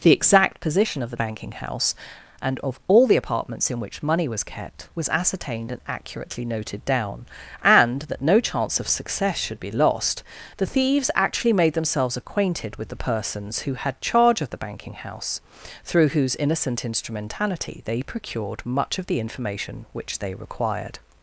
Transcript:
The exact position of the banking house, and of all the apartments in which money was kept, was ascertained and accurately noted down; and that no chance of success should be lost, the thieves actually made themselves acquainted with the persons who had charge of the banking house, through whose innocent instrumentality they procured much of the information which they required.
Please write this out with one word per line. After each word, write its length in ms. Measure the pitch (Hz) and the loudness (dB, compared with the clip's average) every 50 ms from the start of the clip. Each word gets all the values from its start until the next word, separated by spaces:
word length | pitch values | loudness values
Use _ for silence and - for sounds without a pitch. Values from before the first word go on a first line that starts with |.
The 100 | - 175 | 10 8
exact 480 | 143 - - - 202 190 190 - - - | 8 8 6 6 6 6 6 4 -2 -4
position 440 | - 156 147 185 220 - - 143 123 | -4 0 2 2 2 2 0 -4 -4
of 80 | 117 | -4
the 60 | 117 | -2
banking 340 | - 117 110 107 - - 117 | -2 -2 -4 -4 -8 -10 -10
house, 420 | 107 - - - - 139 - - - - - - - - - - - - - | -8 -8 -8 -6 -4 -2 -2 -2 -2 -4 -14 -18 -18 -20 -20 -20 -14 -4 -2
and 160 | 135 131 - | -2 -2 0
of 180 | - 139 123 - _ | -2 -4 -4 -4 _
all 180 | - 196 226 262 | 6 8 8 10
the 120 | 233 196 | 8 6
apartments 520 | 135 - - 117 117 - - 117 - - - | 4 4 0 -2 -2 -2 -4 -4 -4 -2 -2
in 100 | 127 120 | -2 -4
which 220 | 110 - - - | -4 -6 -6 -4
money 260 | - 151 160 180 170 | 0 0 2 2 2
was 160 | 127 113 104 - | -2 -2 -4 -6
kept, 440 | - - 113 101 - - - - - - | -8 -8 -8 -10 -10 -12 -16 -18 -10 -6
was 140 | 170 151 - | -4 -2 0
ascertained 640 | - 165 180 - - 180 - - 120 113 113 113 | -2 0 0 0 -2 -2 -6 -6 -4 -4 -4 -6
and 80 | 117 - - | -8 -8 -6
accurately 560 | - 127 - - - - - 123 - - - 123 | -8 -8 -8 -8 -10 -10 -10 -8 -8 -6 -6 -4
noted 400 | 120 117 110 107 - - 104 - | -2 -2 -4 -4 -6 -8 -6 -2
down; 420 | - 135 123 110 101 107 117 120 - - - - - - - - | 0 0 0 0 -4 -6 -10 -12 -16 -16 -18 -16 -16 -18 0 4
and 380 | 196 214 190 123 117 123 139 151 | 6 6 6 6 4 2 -4 -4
that 200 | - 127 - 135 | -6 -6 -2 2
no 160 | 151 185 233 | 4 4 4
chance 400 | 233 - - 131 113 110 - - | 2 0 -2 -2 -2 -2 -2 -4
of 100 | 110 - | -2 -2
success 480 | - - - - - - 196 196 165 | -4 -4 -4 -8 -4 -2 -2 -2 0
should 220 | - - - 117 - | -2 -6 -6 -6 -8
be 100 | - 101 | -8 -4
lost, 540 | 104 120 151 135 110 - - - - - - - - - - - - | 2 4 4 4 4 2 -2 -2 -2 -4 -8 -16 -18 -18 -18 -18 -4
the 100 | - 196 | -2 -2
thieves 460 | - - 262 262 262 277 285 254 - - | 0 2 2 4 4 2 2 2 2 2
actually 340 | - 190 - - - - 233 | 2 0 0 0 0 2 4
made 220 | 214 185 170 160 156 | 4 6 4 4 4
themselves 420 | 165 165 - - 151 131 123 - | 2 -2 0 0 0 0 0 0
acquainted 640 | 127 - - - 208 202 185 170 - - 104 - | -6 -8 -4 -2 0 0 2 0 -2 -4 -8 -6
with 100 | - - | -6 -8
the 160 | - - - - | -8 -6 -4 -2
persons 600 | - 120 110 101 - - 104 101 101 - - - | 0 0 0 -2 -4 -6 -6 -6 -6 -8 -6 -4
who 100 | 143 131 | -4 -4
had 280 | - - 139 131 _ | -2 -2 -4 -4 _
charge 400 | - - - 233 240 240 233 - | -6 2 4 6 6 6 6 4
of 100 | 147 - | -2 -4
the 120 | - - - | -4 -8 -6
banking 300 | 104 104 - - - 101 | -8 -8 -10 -10 -12 -12
house, 480 | - - 104 95 107 - - - - _ - - - - - - - - | -10 -10 -10 -10 -8 -8 -8 -8 -8 _ -18 -20 -20 -18 -18 -18 -16 -10
through 240 | - - 170 160 | 2 6 6 6
whose 300 | 143 - 156 135 131 - | 6 6 2 2 2 0
innocent 480 | - 147 143 156 - - 139 123 117 - | 0 2 2 2 0 0 -2 -2 -2 -4
instrumentality 960 | 117 113 - - - 113 107 107 107 - - 208 208 185 - - - - - - | -4 -4 -4 -6 -6 -6 -6 -6 -6 -4 -2 -2 -2 -2 -4 -6 -8 -8 -8 -4
they 180 | - 113 123 | -2 -2 -2
procured 640 | 131 - - 240 - - - 117 107 101 104 - - | -2 -4 -8 -8 -8 -6 -6 -4 -4 -4 -6 -6 -4
much 340 | 123 123 139 - - - - | -2 -2 -2 0 -2 -4 -6
of 80 | 185 | -2
the 120 | - 185 123 | -2 -2 -2
information 680 | 113 110 - - 123 104 101 104 - - 113 110 110 - | -2 -4 -6 -4 -4 -4 -4 -4 -6 -8 -8 -12 -12 -10
which 280 | - - - - - - | -10 -8 -8 -6 -6 -4
they 140 | 104 95 95 | -4 -6 -6
required. 680 | 101 101 - - - 120 110 104 98 101 107 - - _ _ _ _ | -6 -10 -12 -4 -2 -2 0 0 -2 -6 -8 -12 -14 _ _ _ _